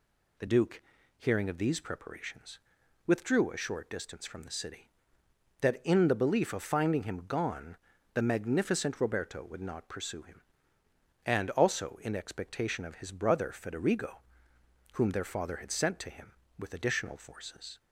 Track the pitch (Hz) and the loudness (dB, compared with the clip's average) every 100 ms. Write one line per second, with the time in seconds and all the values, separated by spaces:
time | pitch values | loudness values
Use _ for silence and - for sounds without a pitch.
0 | _ _ _ _ 101 117 110 - _ _ | _ _ _ _ 4 6 6 -4 _ _
1 | _ _ - 110 98 87 110 165 - - | _ _ 0 2 0 0 0 0 -6 -10
2 | - - - - - - _ _ _ _ | -10 -12 -12 -12 -20 -20 _ _ _ _
3 | - 262 - 254 104 78 - 87 - 95 | 2 2 4 4 4 0 -4 -6 -6 -10
4 | - 85 - 87 80 - 80 - _ _ | -10 -12 -12 -12 -10 -8 -8 -12 _ _
5 | _ _ _ _ _ _ 127 120 165 190 | _ _ _ _ _ _ 2 2 4 6
6 | 170 113 131 220 170 101 - 151 156 151 | 6 6 4 2 0 -4 0 2 2 2
7 | 104 90 92 143 165 76 76 87 _ _ | 0 -6 -4 -2 -2 -4 -10 -18 _ _
8 | _ - 117 113 107 143 196 131 143 - | _ 0 2 2 2 2 2 0 0 0
9 | 117 107 82 - - 82 95 80 _ - | 0 0 -4 -8 -10 -8 -8 -8 _ -10
10 | - 85 73 - _ _ _ _ _ _ | -8 -10 -14 -20 _ _ _ _ _ _
11 | _ _ - 117 95 - 180 - 92 - | _ _ 0 0 2 4 4 4 -6 -6
12 | 110 104 - - 95 - 113 - 82 - | -4 -4 -6 -8 -8 -4 -4 -4 -8 -10
13 | 92 95 104 160 - - - 82 113 226 | -14 0 2 2 0 -6 -8 -2 0 0
14 | - - _ _ _ _ _ _ _ - | -4 -12 _ _ _ _ _ _ _ 0
15 | 113 95 90 104 87 85 80 - 160 - | 2 2 -2 -4 -4 -6 -6 0 0 -2
16 | - - - _ _ - 98 85 123 - | -12 -14 -20 _ _ -12 -10 -2 0 0
17 | - - - - - - - - _ | -4 -12 -16 -16 -16 -14 -18 -18 _